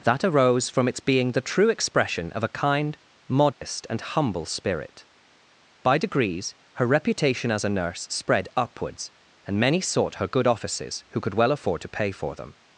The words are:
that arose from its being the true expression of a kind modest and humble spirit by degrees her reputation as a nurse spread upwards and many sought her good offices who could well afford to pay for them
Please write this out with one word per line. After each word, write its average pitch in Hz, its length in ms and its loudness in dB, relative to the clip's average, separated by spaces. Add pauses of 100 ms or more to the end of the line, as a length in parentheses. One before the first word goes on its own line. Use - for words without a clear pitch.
that 120 200 2
arose 127 460 4
from 123 180 2
its - 120 -4
being 127 340 2
the 131 80 2
true 202 280 2
expression 98 640 -2
of 107 120 -4
a 113 120 -4
kind 147 420 -2 (300)
modest - 640 0
and 113 120 -4
humble 95 440 -2
spirit - 600 -6 (800)
by 131 140 4
degrees 104 580 -2 (200)
her 123 120 0
reputation 139 640 2
as 107 120 0
a 104 60 0
nurse 90 400 -2
spread - 460 0
upwards - 560 -4 (340)
and 101 140 -2
many 139 220 2
sought 104 340 0
her 98 120 -2
good 123 200 0
offices - 600 -4
who - 100 -4
could 101 140 -4
well 117 180 4
afford 101 320 -2
to - 80 -12
pay 101 220 -2
for 76 240 -8
them 65 200 -16 (220)